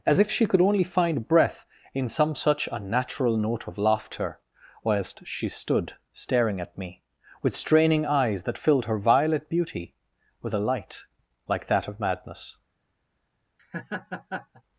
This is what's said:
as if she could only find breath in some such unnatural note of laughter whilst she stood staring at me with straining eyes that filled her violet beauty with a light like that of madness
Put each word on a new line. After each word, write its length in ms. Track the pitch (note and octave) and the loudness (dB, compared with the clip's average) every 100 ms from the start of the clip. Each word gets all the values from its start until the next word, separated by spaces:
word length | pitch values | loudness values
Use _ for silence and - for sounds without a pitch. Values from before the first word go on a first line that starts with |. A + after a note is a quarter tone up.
as 140 | - D3+ | 2 2
if 120 | G#3 | 2
she 160 | - A3+ | 2 2
could 140 | E3+ | 4
only 240 | F#3+ G#3 | 4 2
find 440 | - - E3+ D3 A2+ | 0 0 0 -2 4
breath 380 | E3 B2+ - _ _ _ | 4 4 -2 _ _ _
in 140 | C3+ B2+ | -4 -2
some 260 | - D#3 | 0 0
such 340 | D3 D3+ D3 - | 2 0 0 -2
unnatural 640 | A2+ G2 A#2 B2+ - B2 A2+ | -6 -2 -2 -2 0 2 2
note 300 | G#2+ A#2 - | 0 -2 -6
of 120 | G2 | 0
laughter 600 | G#2+ A2 - - F#2 E2 _ _ - - | 2 2 -2 -6 -6 -6 _ _ -20 -6
whilst 380 | - G#2 F#2+ - - | 0 0 -2 -10 -12
she 220 | - G#2 | -6 -4
stood 440 | - - B2 E2+ - _ | -4 0 0 0 -12 _
staring 480 | - - B2 A2+ F#2+ | -12 -2 0 0 -2
at 160 | F2 - | -8 -8
me 260 | F2+ - _ _ _ - | -10 -10 _ _ _ -4
with 140 | B2 - | -2 -2
straining 480 | - D#3 D#3+ D#3 | 2 4 4 2
eyes 380 | D3 C#3+ A#2+ G2 | 0 0 0 0
that 160 | - A#2 | -4 -2
filled 260 | - C#3 G#2+ | 2 2 0
her 120 | A2 | 0
violet 500 | G#2+ B2+ D#3 D3+ - | 4 4 4 -2 -2
beauty 460 | E3+ E3+ F2+ E2+ _ _ _ _ _ | -2 -2 -6 -10 _ _ _ _ _
with 100 | A#2 | -4
a 60 | G#2 | -2
light 440 | G#2+ B2+ - - - _ _ _ - | -2 -4 -6 -16 -16 _ _ _ -4
like 180 | F#2+ - | -4 0
that 220 | G2+ - | 0 0
of 120 | G#2 | -4
madness 560 | G2 F2+ - - - - _ _ _ _ _ _ _ _ _ _ _ - - G#3 - F3+ _ - - B2 _ | -4 -4 -6 -12 -12 -16 _ _ _ _ _ _ _ _ _ _ _ -14 -10 -12 -10 -14 _ -12 -12 -20 _